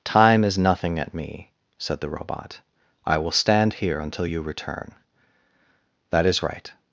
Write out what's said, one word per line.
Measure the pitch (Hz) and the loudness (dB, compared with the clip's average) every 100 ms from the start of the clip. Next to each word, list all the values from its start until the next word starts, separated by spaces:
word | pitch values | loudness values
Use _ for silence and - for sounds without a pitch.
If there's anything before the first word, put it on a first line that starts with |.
"Time | - 107 113 113 | 2 6 8 6
is | 104 95 | 4 2
nothing | 92 90 87 82 | 2 2 -2 -4
at | - | -6
me," | 82 76 - - _ _ _ | -8 -10 -12 -18 _ _ _
said | - 73 | -6 -6
the | 76 | -4
Robot. | 78 - - - - _ _ _ _ | -8 -8 -10 -10 -20 _ _ _ _
"I | - 78 | -2 0
will | 82 | 0
stand | - - 107 110 | 0 2 4 2
here | - 95 76 | 0 -2 -2
until | 76 - | -6 -6
you | 87 82 | -4 -4
return." | 78 - - - - - _ _ _ _ _ _ _ _ _ _ _ | -6 -8 -10 -10 -12 -18 _ _ _ _ _ _ _ _ _ _ _
"That | 82 90 | 2 2
is | 87 | 0
right." | 78 - - _ _ | -4 -6 -18 _ _